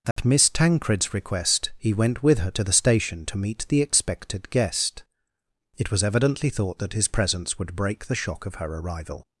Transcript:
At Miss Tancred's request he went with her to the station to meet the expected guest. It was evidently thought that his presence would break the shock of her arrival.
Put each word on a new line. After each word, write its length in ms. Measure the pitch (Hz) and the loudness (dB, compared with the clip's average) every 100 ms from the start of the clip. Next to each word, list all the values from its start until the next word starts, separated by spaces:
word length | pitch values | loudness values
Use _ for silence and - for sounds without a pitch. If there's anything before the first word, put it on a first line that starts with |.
| - | -4
At 180 | - | 0
Miss 240 | 120 143 - | 2 4 4
Tancred's 640 | - 165 165 - 101 - | 4 2 2 2 0 0
request 580 | 101 - 95 87 - - - | -4 -4 -4 0 -2 -2 -4
he 160 | 113 | -2
went 300 | 101 117 120 | 2 0 2
with 160 | 147 131 | 4 4
her 100 | 92 | 2
to 120 | - | -2
the 100 | 95 | 2
station 500 | - 127 113 - 87 80 | 4 4 4 0 -6 -6
to 100 | 98 | -4
meet 300 | 101 113 - | -4 -4 0
the 140 | 143 | 0
expected 680 | 143 - - 90 - 98 - | 2 0 0 -8 -8 -10 -2
guest. 540 | 127 101 - - - - _ _ _ _ _ _ - | -2 0 -2 -4 -6 -20 _ _ _ _ _ _ 0
It 140 | - | 2
was 120 | 98 | 4
evidently 460 | 104 117 139 135 147 | 2 4 2 2 -2
thought 300 | - 95 85 | 0 -2 -2
that 140 | 98 | -6
his 140 | 107 104 | -2 0
presence 520 | - 95 90 85 - | 2 0 -2 -4 -6
would 160 | 87 | -6
break 320 | 87 101 107 - | -2 -2 -4 -4
the 80 | |
shock 320 | 127 - 80 98 | -4 -4 -6 -8
of 80 | |
her 240 | - 80 80 | -8 -6 -6
arrival. 440 | 85 82 78 73 - _ | -6 -8 -8 -12 -12 _